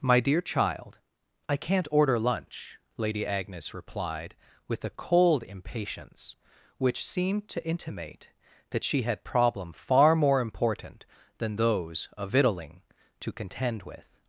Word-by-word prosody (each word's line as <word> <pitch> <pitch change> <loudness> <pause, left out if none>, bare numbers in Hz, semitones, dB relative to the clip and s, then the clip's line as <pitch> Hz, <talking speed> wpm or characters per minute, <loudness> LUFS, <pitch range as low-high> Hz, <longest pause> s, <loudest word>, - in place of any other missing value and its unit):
"My 125 -1 +7
dear 140 +7 +3
child, - - -1 0.5
I 145 - +1
can't 180 +3 0
order 150 -5 +5
lunch," 120 +1 -3 0.2
Lady 110 -1 -1
Agnes 95 -5 -2
replied - - -6 0.3
with - - -4
a - - -2
cold 175 -7 +4
impatience 100 +2 -8 0.4
which 130 -1 +1
seemed 200 +3 0
to 170 -1 -4
intimate 100 - -6 0.4
that - - -2
she 140 - +2
had 115 -2 -3
problem 105 -9 +1
far 145 - +6
more 140 -4 +4
important 115 -2 -3 0.3
than 110 -2 -3
those 90 -8 +1
of 100 0 -6
victualling 90 - +2 0.4
to - - -4
contend 110 +1 -4
with. - - -15
120 Hz, 135 wpm, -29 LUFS, 100-145 Hz, 0.5 s, My